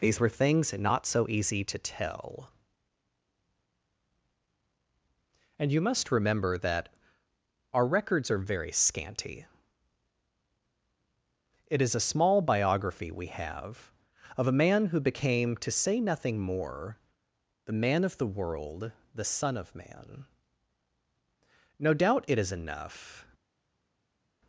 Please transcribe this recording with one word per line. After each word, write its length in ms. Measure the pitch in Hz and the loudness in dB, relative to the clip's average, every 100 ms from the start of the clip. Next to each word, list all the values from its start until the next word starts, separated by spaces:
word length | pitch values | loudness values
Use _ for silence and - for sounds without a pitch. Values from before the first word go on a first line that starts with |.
These 180 | 110 107 | 2 4
were 100 | 117 | 2
things 440 | - 139 160 147 | 4 4 4 2
not 320 | 101 101 123 | 0 2 0
so 240 | - 123 117 | 2 0 2
easy 340 | 107 101 101 | 0 0 -2
to 160 | 98 - | -4 -6
tell. 720 | - - 90 - - - - _ _ _ _ _ _ _ _ _ _ _ _ _ _ _ _ _ _ _ _ _ _ _ _ _ _ _ _ _ _ - | -8 -6 -6 -6 -12 -14 -16 _ _ _ _ _ _ _ _ _ _ _ _ _ _ _ _ _ _ _ _ _ _ _ _ _ _ _ _ _ _ -4
And 120 | 147 | 0
you 100 | 151 | 2
must 300 | 196 254 - | 2 0 0
remember 440 | 120 104 107 92 90 | 2 2 2 0 0
that 340 | 90 85 - _ _ _ _ _ _ _ _ | 0 -2 -4 _ _ _ _ _ _ _ _
our 120 | 127 123 | 0 2
records 440 | 190 208 170 127 | 2 2 -2 0
are 80 | 104 | -2
very 340 | 95 95 82 | 0 -4 -2
scanty. 760 | - - - 78 113 - - - _ _ _ _ _ _ _ _ _ _ _ _ _ _ _ _ _ _ _ _ _ _ | 0 0 -2 -8 -10 -10 -14 -18 _ _ _ _ _ _ _ _ _ _ _ _ _ _ _ _ _ _ _ _ _ _
It 160 | 147 | 2
is 140 | 127 120 | 2 2
a 40 | |
small 420 | - 151 175 202 | 0 2 4 4
biography 680 | 156 104 98 98 - - 85 | 4 4 4 2 0 -6 -10
we 160 | 87 87 | -8 -8
have 680 | - 80 76 92 123 - _ _ _ - - | -8 -8 -8 -12 -14 -20 _ _ _ -10 0
of 80 | 127 | 2
a 120 | 131 | 4
man 280 | 170 202 208 | 4 4 2
who 140 | 165 | 0
became 560 | 135 - 135 120 120 117 | -2 0 0 2 0 -2
to 140 | - | -4
say 280 | - 190 226 | -2 0 0
nothing 400 | 214 160 127 110 | 0 -2 -2 -2
more 580 | 95 92 76 65 92 110 _ _ _ _ _ _ - | -2 -2 -4 -8 -10 -14 _ _ _ _ _ _ -6
the 80 | |
Man 320 | 110 120 156 185 | 0 2 2 0
of 100 | - | -2
the 120 | 120 | -4
world 640 | 98 85 78 76 85 113 - _ 113 | -2 -4 -4 -8 -8 -10 -12 _ -6
the 100 | 101 | -4
Son 320 | - 143 120 | -2 -2 -4
of 180 | - 90 | -8 -16
Man. 500 | - - - 123 135 _ _ _ _ _ _ _ _ _ _ _ _ _ _ _ | -18 -20 -18 -18 -20 _ _ _ _ _ _ _ _ _ _ _ _ _ _ _
No 120 | 151 | 2
doubt 320 | 156 180 269 - | 4 4 2 2
it 100 | 120 | 0
is 140 | 92 | 2
enough 760 | 92 80 73 78 - - - - _ _ _ _ _ _ _ _ _ _ _ | -4 -6 -8 -10 -14 -18 -20 -20 _ _ _ _ _ _ _ _ _ _ _